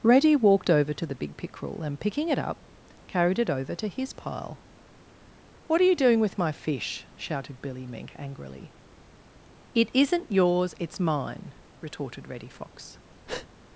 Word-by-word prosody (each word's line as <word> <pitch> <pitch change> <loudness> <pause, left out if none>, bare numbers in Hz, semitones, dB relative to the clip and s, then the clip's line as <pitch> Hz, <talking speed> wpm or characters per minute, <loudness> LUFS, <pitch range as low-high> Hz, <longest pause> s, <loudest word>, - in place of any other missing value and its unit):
Reddy 270 +7 +8
walked 200 -8 +5
over 150 -2 +4
to 150 - -5
the 140 -3 -6
big 75 - -8
pickerel - - -8
and 145 -2 -5
picking 290 +11 -2
it - - +2
up, - - -5 0.5
carried 180 0 +2
it 235 - +2
over 135 +4 -3
to 215 +5 -4
his 260 +7 -5
pile. - - -9 1.0
"What 325 +1 +3
are - - +6
you 365 0 +7
doing 250 -7 +5
with 210 -3 0
my 170 -3 +1
fish?" 145 -4 -4
shouted 135 -1 -7
Billy 130 -2 -8
Mink 120 -3 -12
angrily. 70 - -12 1.0
"It 230 0 +4
isn't 280 +2 +3
yours, 180 -2 +3
it's 170 +1 -7
mine!" 155 -6 -2 0.3
retorted - - -9
Reddy - - -11
Fox. - - -15
180 Hz, 155 wpm, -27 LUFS, 140-235 Hz, 1.0 s, Reddy